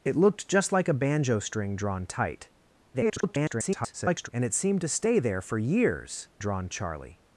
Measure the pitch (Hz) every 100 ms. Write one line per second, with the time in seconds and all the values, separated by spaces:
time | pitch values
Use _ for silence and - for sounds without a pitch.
0 | 143 135 202 - - 196 - 190 180 131
1 | 139 151 131 110 - 110 101 98 104 92
2 | 92 - 95 62 - _ _ _ _ 123
3 | 220 - 196 143 151 113 - 190 117 -
4 | - 170 - 117 123 - 190 196 165 -
5 | 220 233 117 95 - 113 113 214 208 76
6 | 62 - - _ 101 95 92 - 92 76
7 | 64 - _